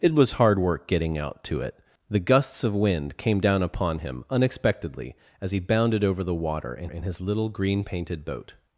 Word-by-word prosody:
It 170 -3 +5
was 140 -6 +6
hard 110 -4 +5
work 90 -3 0
getting 80 -3 0
out 75 -2 -7
to - - -4
it! - - -7 0.3
The 105 - +2
gusts 130 +10 +3
of 115 -4 +1
wind 95 -9 0
came 110 -6 +1
down 100 -1 +3
upon 85 -2 -2
him 65 -6 -9
unexpectedly 125 - 0 0.2
as 95 -1 -5
he 100 - 0
bounded 110 +3 +2
over 95 -1 +1
the 90 -1 -2
water 80 -6 -4
in 85 +7 -10
in 85 -1 -10
his 90 -1 -6
little 105 +4 -1
green 100 -1 -1
painted 85 -5 -7
boat. - - -9
95 Hz, 205 wpm, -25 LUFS, 85-105 Hz, 0.3 s, was